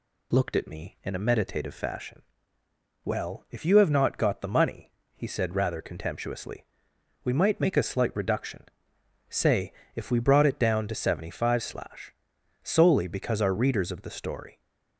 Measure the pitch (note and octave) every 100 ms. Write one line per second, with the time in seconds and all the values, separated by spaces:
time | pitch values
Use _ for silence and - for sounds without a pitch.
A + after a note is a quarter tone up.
0 | _ _ _ B2+ - - - D#2 D#2+ _
1 | G#2 F#2 G#2+ A#2+ G2 D#2 C#2+ - B1+ -
2 | - - _ _ _ _ _ _ _ _
3 | - G#2+ F2 G2 _ - D#3+ G3+ F#3 C#3+
4 | C3+ - G#2 - F#2 A2+ D#3+ - - _
5 | _ _ A#2 - F2+ F#2 F#2+ E2 - F2+
6 | - D#2+ D#2+ B1+ - - _ _ _ _
7 | _ _ - C3 G3+ - E3+ D3+ - -
8 | B2 - G2 G#2+ - - - _ _ _
9 | _ _ _ - D#3 A2 F#2 - _ -
10 | - A#2+ A#2+ C#3 D3 - A2+ A2 G#2+ A2
11 | - E2+ E2 - A#2+ A#2+ - - - -
12 | - _ _ _ _ _ - - F3 B2
13 | F2 F#2+ - G#2+ G2+ F#2+ C3+ B2 F2+ F2
14 | - - F2 D2 - _ _ _ _